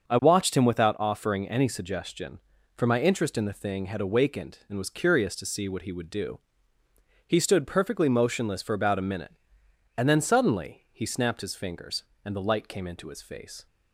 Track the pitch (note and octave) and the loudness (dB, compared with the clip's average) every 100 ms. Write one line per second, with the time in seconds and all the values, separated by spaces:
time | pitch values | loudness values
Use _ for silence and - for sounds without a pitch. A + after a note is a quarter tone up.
0 | _ B2 C3+ F#3 - D3 A#2+ A2+ A2 - | _ 4 6 6 4 4 4 4 2 2
1 | G#2+ G#2 A2 G2 G2 A2+ C3 - F#2 F2+ | -2 -2 -2 -2 -2 0 0 -2 -6 -6
2 | - - D2+ - _ _ _ - A#2+ A#2+ | -8 -10 -12 -12 _ _ _ -2 0 2
3 | D#3+ F#3+ E3+ - G2+ - G#2 G2 F#2 G#2+ | 2 2 -2 -2 -4 -4 -6 -6 -6 -6
4 | F#2+ A2+ C3+ G#2+ E2 - _ G2+ F2+ - | 0 2 2 0 -12 -16 _ -8 -8 -2
5 | F3 E3 F#2 - - - G2 F#2 F#2 F2+ | 2 2 2 -4 -8 -6 -6 -6 -8 -10
6 | E2 G#2 D#2 - _ _ _ _ _ _ | -6 -6 -6 -8 _ _ _ _ _ _
7 | _ _ _ E3+ - F#3 C#3 F#3 F#3+ G#3+ | _ _ _ 2 4 2 4 0 0 2
8 | D#3 A#2+ A#2+ - A2 F#2+ - G#2 G#2 G2 | 4 4 2 0 -4 -4 -4 0 2 2
9 | F#2+ F#2 - _ _ _ _ _ _ - | 0 -4 -8 _ _ _ _ _ _ 0
10 | C3 D#3 - A#3+ A#3+ G2 D2 - _ _ | 4 4 4 4 4 0 -4 -14 _ _
11 | - - A#2+ A#2 G2 - F#2+ E2+ - - | -6 -2 -2 -2 -10 -8 -8 -8 -10 -10
12 | _ _ G#2 G2+ G2 A2 - G2+ F2+ E2+ | _ _ -8 -4 -2 -2 -4 -10 -10 -10
13 | D#2+ C2+ - - - - _ _ _ | -14 -16 -14 -16 -16 -20 _ _ _